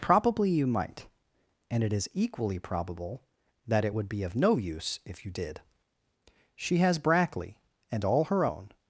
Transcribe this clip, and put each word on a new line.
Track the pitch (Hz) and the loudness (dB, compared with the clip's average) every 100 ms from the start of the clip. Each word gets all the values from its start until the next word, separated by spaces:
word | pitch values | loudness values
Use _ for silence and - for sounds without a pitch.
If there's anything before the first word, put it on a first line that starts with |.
'Probably | - 190 240 226 202 | 6 4 4 2 2
you | 165 | 2
might. | 131 110 - - - _ _ _ _ _ _ | 2 0 -2 -8 -20 _ _ _ _ _ _
And | 117 | 0
it | 110 | 2
is | 104 - | 0 -2
equally | 180 226 - 110 92 | -2 -4 -2 -4 -4
probable | - 90 90 85 87 123 _ _ _ _ - | -4 -4 -4 -8 -8 -10 _ _ _ _ 0
that | 110 | 2
it | 104 | 2
would | 107 98 | -2 -4
be | 104 | -4
of | 92 | -2
no | 104 190 190 | 2 2 2
use | 90 80 - - | -2 -6 -8 -10
if | - 92 | -12 -12
you | 101 | -10
did. | 90 82 - _ _ _ _ _ _ _ _ _ | -8 -8 -10 _ _ _ _ _ _ _ _ _
She | - - 175 | -12 0 4
has | 180 165 | 4 4
Brackley, | 156 170 175 - 85 - _ _ _ | 4 4 2 -2 -8 -14 _ _ _
and | 110 | -2
all | 98 127 | 2 2
her | 156 196 | 2 2
own | 139 82 101 - | 0 -2 -14 -20